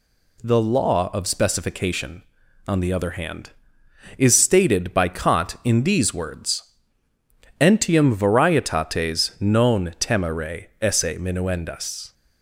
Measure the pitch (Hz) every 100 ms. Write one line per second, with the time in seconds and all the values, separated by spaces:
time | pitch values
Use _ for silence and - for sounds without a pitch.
0 | _ _ _ _ 110 117 110 123 - 95
1 | - 104 90 - 104 - 92 - 92 85
2 | 65 - _ _ _ _ - 98 90 92
3 | 87 85 80 82 78 _ _ _ _ _
4 | - - 131 - - 185 180 95 90 -
5 | 90 - 165 95 87 - 123 117 143 202
6 | 101 85 78 67 - - _ _ _ _
7 | _ _ _ _ - _ 160 214 - 160
8 | 147 101 101 117 165 143 - 80 80 92
9 | 82 80 - - 98 110 123 107 85 -
10 | - 110 87 82 78 82 - _ 107 -
11 | 85 82 90 90 92 87 82 - - -
12 | - _ _ _